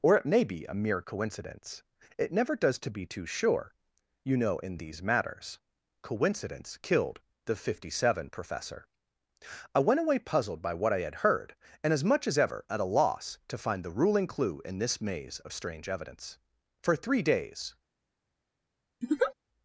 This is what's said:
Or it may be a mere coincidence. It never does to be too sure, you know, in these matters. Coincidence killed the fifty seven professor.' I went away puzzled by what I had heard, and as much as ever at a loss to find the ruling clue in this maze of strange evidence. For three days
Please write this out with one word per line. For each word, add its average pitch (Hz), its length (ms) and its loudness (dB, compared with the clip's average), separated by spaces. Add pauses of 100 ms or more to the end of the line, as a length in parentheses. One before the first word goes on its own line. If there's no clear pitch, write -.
Or 185 140 8
it - 80 0
may 135 180 4
be 90 220 -4
a - 80 -6
mere 101 260 2
coincidence. - 840 -6 (340)
It - 140 0
never 240 240 2
does 143 240 2
to - 100 -6
be 101 160 -6
too 87 220 -8
sure, - 480 0 (480)
you 131 120 2
know, 110 220 2
in 92 200 -6
these 80 260 -10
matters. - 560 -2 (420)
Coincidence 107 800 -4
killed 104 400 0 (240)
the 113 100 0
fifty - 380 -6
seven 92 380 0
professor.' - 560 -10 (880)
I - 40 6
went 240 200 6
away 311 180 2
puzzled 104 420 0
by 85 140 -2
what 95 180 2
I 95 100 2
had 78 200 -6
heard, - 340 0 (280)
and 156 100 4
as 139 100 2
much 196 220 4
as 147 140 2
ever 113 280 0
at 107 120 -2
a 95 120 0
loss 120 460 2 (100)
to 120 120 -8
find 95 260 -2
the 85 80 -6
ruling 196 320 2
clue 98 400 -2
in 95 140 -6
this 117 220 -2
maze 87 380 -4
of - 120 -12
strange - 380 -8
evidence. - 500 -8 (420)
For 170 140 2
three 226 280 0
days 120 520 0 (1900)